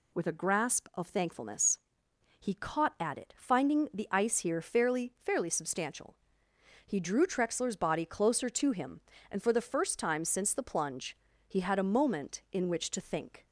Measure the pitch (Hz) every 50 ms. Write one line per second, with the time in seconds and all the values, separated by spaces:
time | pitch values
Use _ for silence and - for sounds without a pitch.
0 | _ _ _ 175 170 175 160 160 170 190 196 208 226 247 - - _ - - -
1 | 170 - - 202 180 - - - 120 104 107 - - - - - _ _ _ _
2 | _ _ _ _ _ _ _ _ - 202 185 _ - - - 302 302 294 - _
3 | 170 156 135 - - _ - - - - 254 247 175 180 202 - 208 - - 190
4 | 214 - - 190 202 233 - - - 175 165 165 160 - - 240 240 247 254 254
5 | 247 240 _ _ - - 403 311 185 165 - - 160 - - - 165 139 - -
6 | - - - _ _ _ _ _ _ _ _ _ _ - - - _ - - 196
7 | 165 170 196 254 359 381 - - 233 233 - - 254 254 214 - 180 160 160 160
8 | 165 - - - 208 220 240 - - 240 - - 294 285 233 180 135 127 82 -
9 | _ - - - - - - 202 - 233 226 233 226 - - 285 381 - - -
10 | - 175 156 156 165 - - 185 196 - - - 254 - - 170 147 143 127 131
11 | - - - _ _ _ _ _ _ _ - 190 180 185 196 196 190 190 202 254
12 | 302 277 190 147 135 - - - _ _ - 196 185 180 175 165 - - - -
13 | - - - 156 127 - - - _ _